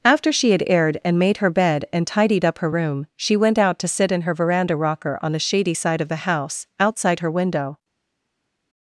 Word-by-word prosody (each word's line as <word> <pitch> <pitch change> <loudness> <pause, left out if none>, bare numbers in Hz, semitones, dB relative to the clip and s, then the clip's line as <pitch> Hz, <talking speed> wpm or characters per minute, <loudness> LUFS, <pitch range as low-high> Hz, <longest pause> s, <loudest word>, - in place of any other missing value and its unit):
After 300 +6 +5
she 265 -6 +3
had 190 - +2
aired 160 -4 +2
and 175 0 +2
made 195 +3 +2
her 195 -3 +1
bed 165 -5 +1
and 170 -1 -1
tidied 210 -2 +2
up 165 -1 +1
her 165 -3 -3
room, 155 -3 -3
she 215 - +1
went 220 +1 +3
out 185 -4 +3
to 180 - -3
sit 195 +2 +1
in 180 - 0
her 175 +1 -2
veranda 175 0 0
rocker 155 -2 -3
on 160 0 -3
the 160 - -3
shady 190 0 0
side 165 0 -1
of 155 - -5
the 160 +3 -6
house, 155 -6 -3
outside 195 -4 +1
her 165 -2 -2
window. 155 -5 -3
175 Hz, 215 wpm, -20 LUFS, 160-195 Hz, -, After